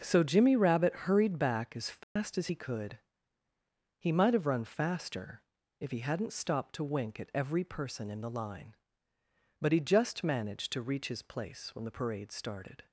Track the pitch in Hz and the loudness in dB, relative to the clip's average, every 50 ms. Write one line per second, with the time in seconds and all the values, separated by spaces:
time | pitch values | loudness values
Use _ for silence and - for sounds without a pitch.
0 | - - - 175 165 135 143 202 240 262 269 240 208 175 165 170 170 175 - - | 0 4 4 4 6 6 6 6 6 8 6 6 6 6 6 6 4 2 2 -2
1 | - 170 196 202 214 214 180 139 156 131 117 110 117 _ - 151 - - - _ | 0 4 4 4 4 4 2 0 0 2 2 0 -2 _ -8 -8 -8 -8 -10 _
2 | - _ _ 208 214 - - 190 170 - 170 - - - 123 110 104 104 117 - | -20 _ _ -4 -4 -2 -4 -4 -2 -2 -6 -6 -4 -4 -4 -4 -4 -8 -10 -14
3 | _ _ _ _ _ _ _ _ _ _ _ _ _ _ _ _ _ _ _ _ | _ _ _ _ _ _ _ _ _ _ _ _ _ _ _ _ _ _ _ _
4 | - 170 156 175 190 233 240 220 156 143 135 120 113 - - - 151 170 180 175 | -2 2 4 6 6 6 6 4 2 2 0 0 -2 -4 -4 -2 -2 -2 -2 -4
5 | - - - 95 92 - 117 - _ _ _ _ _ _ _ _ - 135 131 117 | -6 -8 -8 -8 -10 -10 -14 -18 _ _ _ _ _ _ _ _ -8 -6 -6 -4
6 | 117 139 156 170 156 - - - - - 156 135 - _ - - 151 139 147 143 | -2 -2 -2 -2 -4 -6 -6 -6 -2 -2 -2 -2 -2 _ -6 -6 -4 -2 -2 -2
7 | 120 110 107 - 110 - - 143 139 139 156 175 180 _ - - 143 123 - - | -2 -4 -6 -10 -12 -4 -2 -2 -2 0 0 -2 -2 _ -6 -6 -6 -6 -6 -8
8 | 113 104 104 107 107 120 120 120 113 104 98 69 - 107 - _ _ _ _ _ | -6 -6 -6 -6 -6 -6 -4 -4 -4 -6 -8 -10 -12 -16 -20 _ _ _ _ _
9 | _ _ _ _ _ _ _ _ _ _ _ _ - 151 156 165 143 - 185 214 | _ _ _ _ _ _ _ _ _ _ _ _ 0 2 2 2 2 4 4 4
10 | 240 - - - - 165 139 123 107 104 104 - - - - 131 117 120 139 139 | 4 2 -4 -4 -2 0 0 0 -2 -4 -6 -8 -8 -6 -6 -6 -4 -2 -4 -4
11 | - - 123 110 - _ - 127 110 - - - - - - 113 113 113 - - | -4 -6 -8 -8 -8 _ -8 -8 -8 -8 -10 -14 -16 -14 -10 -8 -8 -8 -6 -4
12 | 127 117 110 101 104 - - - - 117 104 95 92 - - - - _ | -4 -4 -4 -6 -8 -10 -12 -8 -8 -8 -8 -8 -10 -14 -16 -18 -20 _